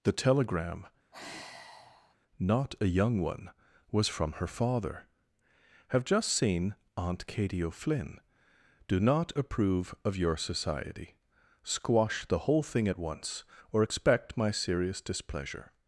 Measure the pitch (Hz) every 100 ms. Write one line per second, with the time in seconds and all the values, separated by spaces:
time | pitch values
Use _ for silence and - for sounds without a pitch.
0 | - - 127 139 110 87 85 82 92 _
1 | _ - - - - - - - - -
2 | _ _ _ _ 92 120 139 - 98 90
3 | 110 110 78 - - _ _ _ _ 104
4 | 107 - 78 78 87 - 120 123 92 -
5 | - _ _ _ _ _ _ - _ 127
6 | 123 202 - - 117 87 92 - _ -
7 | 90 90 - - 98 90 85 - - 151
8 | 85 - _ _ _ _ _ _ - 92
9 | 110 151 170 - 131 - 98 92 90 -
10 | 107 95 85 80 - 87 - 73 - -
11 | 87 _ _ _ _ _ - - - 113
12 | 107 - - 87 - 156 147 123 104 87
13 | 80 76 - - - - - 110 110 -
14 | - 120 - - 107 104 - 87 90 95
15 | - 92 - 80 69 - - _